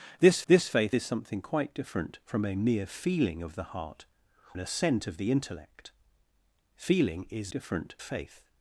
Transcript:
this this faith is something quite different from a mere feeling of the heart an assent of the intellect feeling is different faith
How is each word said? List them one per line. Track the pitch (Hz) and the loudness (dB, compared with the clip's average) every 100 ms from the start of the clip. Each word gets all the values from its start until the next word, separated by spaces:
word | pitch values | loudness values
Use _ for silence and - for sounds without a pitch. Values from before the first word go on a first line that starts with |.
| - - | -20 6
this | 180 175 - | 6 6 6
this | 175 - | 6 6
faith | 120 107 | 0 2
is | 123 | 0
something | - 113 113 101 | 0 -4 -4 -8
quite | - 151 139 | -4 -4 -2
different | - - 95 80 - | -8 -4 -4 -4 -10
from | - 113 | -6 -2
a | 104 | -2
mere | 95 117 110 | 0 2 0
feeling | 95 - 180 180 107 82 | -2 -4 -2 2 0 0
of | 82 | -8
the | 78 | -8
heart | 87 95 78 - - _ _ _ - | -8 -8 -8 -12 -20 _ _ _ -14
an | 90 | -10
assent | 92 - 170 113 104 | -8 -2 0 0 -2
of | 85 | -6
the | 101 | 0
intellect | 135 - 82 - - - _ _ _ _ _ _ _ _ _ | 0 -2 -12 -16 -20 -20 _ _ _ _ _ _ _ _ _
feeling | - 185 113 82 - | 0 2 2 -2 -8
is | 110 101 | -10 -8
different | 135 - 87 - - | -10 -4 -4 -4 -14
faith | - 120 71 - _ _ | -10 -10 -10 -18 _ _